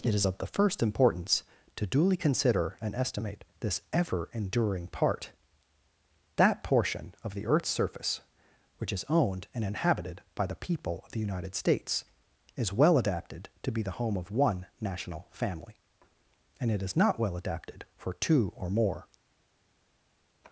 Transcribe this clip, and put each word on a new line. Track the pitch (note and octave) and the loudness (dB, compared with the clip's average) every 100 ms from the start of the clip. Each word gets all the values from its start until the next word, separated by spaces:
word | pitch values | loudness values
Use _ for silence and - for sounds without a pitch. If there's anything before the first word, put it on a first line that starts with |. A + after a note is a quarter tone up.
It | B2+ | 2
is | G#2 | 2
of | G2 F#2+ | 2 0
the | F2+ | -4
first | - G3+ - | 2 2 2
importance | A2 G#2 B2+ F2 E2+ - - _ _ - | 0 4 4 4 -2 -2 -4 _ _ -6
to | F#2+ | 0
duly | C#3 F#3 F#3 | 2 2 2
consider | D3 B2+ B2+ G2 E2 - | 2 2 4 4 0 -2
and | A2 A2 | -4 -2
estimate | C3 - G#2+ G2+ - _ | -2 -2 -6 -8 -16 _
this | G#2+ - _ | -4 -4 _
ever | F3 F3 F2 E2 | -2 0 -2 -2
enduring | A#2 G2 A#2 A2 F#2 F2 | -4 -2 0 2 0 -4
part. | - C#3+ - - _ _ _ _ _ _ _ _ _ _ - | 0 0 0 -8 _ _ _ _ _ _ _ _ _ _ 2
That | G3 A3 | 2 2
portion | - C3 G2+ - E2+ - | 2 2 2 -4 -12 -10
of | G#2+ | -8
the | G2 G2 | -6 0
earth's | D#3+ - | 0 0
surface | - F#2+ - - - _ _ _ _ _ _ | -2 -2 -2 -8 -8 _ _ _ _ _ _
which | G2 | -6
is | G2 - | -4 2
owned | E3 A2+ F#2+ - | 2 2 0 -8
and | A#2 G2+ | -4 -4
inhabited | G#2 F3 C#3 F2 F2 _ - | 0 0 0 -2 -10 _ -4
by | F#2+ | -2
the | - | -2
people | - E3 F2+ E2+ | -4 -4 -2 -6
of | - | -6
the | A2+ | -4
United | G#2 F#2 F2+ | -2 -4 -6
States | - - B2+ - - - _ _ _ _ - | -2 2 0 0 -6 -6 _ _ _ _ -4
is | A2 | -2
well | G2+ D#3+ D3+ | 4 6 6
adapted | G#2 F2 - E2+ - _ | 2 -2 -6 -14 -14 _
to | - | -4
be | A2 | -2
the | G#2 - | -4 -2
home | A#2 G2 | -2 -2
of | F2 | -2
one | A2 C#3 F#2 F2+ _ | 2 2 0 -8 _
national | G#2 F2+ - D#2+ - | -4 -4 -8 -10 -12
family, | - A2 E2+ F#2 - _ _ _ _ _ _ _ _ | -4 -4 -4 -10 -18 _ _ _ _ _ _ _ _
and | A#2+ | -2
it | G#2 | 0
is | F#2+ D#3+ | 0 2
not | - - | 2 2
well | G#2+ F2 | -2 -2
adapted | F#2+ E2+ - - - _ | -4 -6 -8 -16 -20 _
for | F#2 | -8
two | - - D#3 G2 - | -4 2 2 2 -2
or | F2+ | -2
more. | G#2 G#2+ D#2+ - _ _ _ _ _ _ _ _ _ _ _ _ _ - | 2 0 -2 -10 _ _ _ _ _ _ _ _ _ _ _ _ _ -20